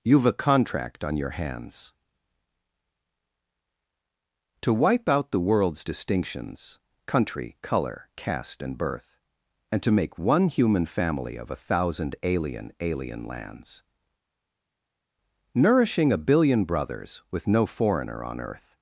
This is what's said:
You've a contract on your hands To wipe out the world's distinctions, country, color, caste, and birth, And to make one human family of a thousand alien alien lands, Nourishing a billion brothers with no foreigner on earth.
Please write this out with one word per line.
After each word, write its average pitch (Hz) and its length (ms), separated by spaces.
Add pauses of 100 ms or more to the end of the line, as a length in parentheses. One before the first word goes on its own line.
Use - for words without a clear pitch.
You've 127 220
a 117 80
contract 110 680
on 76 120
your 69 160
hands 64 600 (2750)
To 117 120
wipe 175 340
out 143 220
the 87 160
world's 98 400
distinctions, - 920 (280)
country, 76 540
color, - 560
caste, - 460
and 65 160
birth, 69 420 (500)
And 104 120
to 117 100
make 95 260
one 143 300
human 107 380
family 69 500
of 58 140
a 71 120
thousand 87 600
alien 76 580
alien 65 460
lands, 58 560 (1700)
Nourishing 165 600
a 92 40
billion 131 460
brothers 69 580 (120)
with 90 160
no 110 180
foreigner 65 560
on 60 160
earth. 53 300 (120)